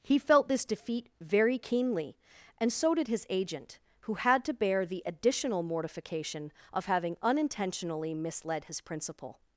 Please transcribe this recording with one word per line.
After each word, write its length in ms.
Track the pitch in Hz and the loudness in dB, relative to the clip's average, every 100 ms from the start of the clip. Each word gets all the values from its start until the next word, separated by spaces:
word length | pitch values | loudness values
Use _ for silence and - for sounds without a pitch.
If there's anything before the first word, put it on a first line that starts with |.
He 140 | - 269 | 2 0
felt 300 | - 294 - | 6 6 6
this 180 | 269 | -2
defeat 440 | - 220 - 240 - _ | 0 -6 -4 -6 -6 _
very 380 | 160 202 220 254 | 0 4 4 2
keenly, 600 | - 240 254 190 151 - _ - - _ | 0 0 2 0 -4 -12 _ -20 -20 _
and 160 | 233 | 0
so 220 | - 320 | 2 2
did 120 | 330 240 | 2 0
his 200 | 226 - | -2 -2
agent, 500 | 185 190 151 - - _ _ | -2 -2 -6 -12 -20 _ _
who 140 | - | -6
had 280 | 214 247 262 | 0 4 4
to 80 | - | 2
bear 320 | 240 202 190 | 0 2 2
the 180 | 180 185 | 0 -4
additional 560 | - 170 240 - 269 190 | -6 2 2 2 0 0
mortification 880 | 170 165 160 - - 160 151 156 151 - - | 0 -2 -4 -8 -6 -6 -6 -8 -10 -14 -6
of 140 | - 190 | -6 0
having 300 | 180 170 170 | 0 0 -2
unintentionally 920 | - 285 302 - 190 - 170 156 160 | 0 2 0 -2 -4 -2 -4 -4 -4
misled 520 | 156 160 - 160 156 - | -4 -4 -6 -6 -6 -6
his 140 | 151 | -12
principal. 600 | - 156 - 156 131 - _ | -8 -8 -8 -10 -14 -16 _